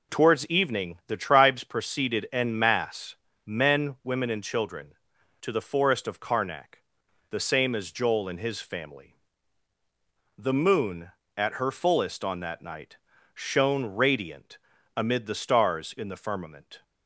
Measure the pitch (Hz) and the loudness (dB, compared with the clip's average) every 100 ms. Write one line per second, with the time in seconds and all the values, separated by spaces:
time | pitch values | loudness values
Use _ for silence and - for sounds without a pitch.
0 | _ - 160 147 - 170 175 107 90 82 | _ 4 6 6 2 -2 0 -2 -4 -10
1 | - 107 - 139 135 123 - 117 - - | -8 -8 6 8 8 4 -6 -6 -4 -4
2 | 131 113 - 127 120 110 113 101 78 - | -2 -2 -2 -2 -2 2 4 2 -2 -10
3 | - - _ _ - 110 139 143 147 127 | -16 -18 _ _ -8 0 4 4 0 -6
4 | 127 127 123 110 - 120 104 82 73 _ | -6 -4 -2 -4 -4 -4 -4 -8 -14 _
5 | _ _ _ _ - 110 - 139 139 127 | _ _ _ _ -6 -6 -2 2 4 2
6 | - 95 - 117 95 76 - - _ _ | -2 -10 -2 -2 -2 -8 -14 -20 _ _
7 | _ _ _ 104 - 135 131 113 92 - | _ _ _ -6 0 0 0 -2 -6 -2
8 | 120 110 95 87 117 104 - 90 76 71 | 0 0 -2 -6 -6 -8 -8 -10 -10 -16
9 | - _ _ _ _ _ _ _ _ _ | -20 _ _ _ _ _ _ _ _ _
10 | _ _ _ - 113 135 175 185 107 87 | _ _ _ -4 0 2 4 4 2 -6
11 | 87 _ _ - 104 - 131 - 175 160 | -14 _ _ -2 -2 0 -4 0 2 2
12 | 90 - 98 90 87 80 85 80 69 - | 0 -4 -6 -4 -6 -8 -12 -12 -14 -20
13 | _ _ _ - - 143 135 139 117 98 | _ _ _ -14 -2 2 2 0 -4 0
14 | 135 127 85 71 _ - _ _ _ - | 2 2 -4 -12 _ -20 _ _ _ -4
15 | 113 123 110 104 - 123 101 82 78 - | 0 0 -2 -8 2 4 4 0 -8 -10
16 | 104 92 - 101 80 73 _ - _ _ | -10 -8 -6 -6 -8 -16 _ -20 _ _